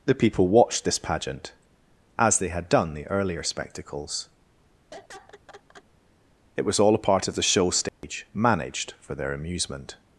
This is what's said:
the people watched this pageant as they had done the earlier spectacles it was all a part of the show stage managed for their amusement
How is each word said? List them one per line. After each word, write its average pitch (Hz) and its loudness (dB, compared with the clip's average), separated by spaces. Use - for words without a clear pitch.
the 131 4
people 101 4
watched 110 4
this - -2
pageant 69 -6
as 113 4
they 95 -2
had 85 -6
done 87 2
the 73 -10
earlier 95 -2
spectacles - -8
it 67 -2
was 98 0
all 107 6
a - -4
part 95 2
of 90 -8
the 92 -2
show 90 2
stage - -6
managed 95 0
for - -10
their 69 -4
amusement 71 -8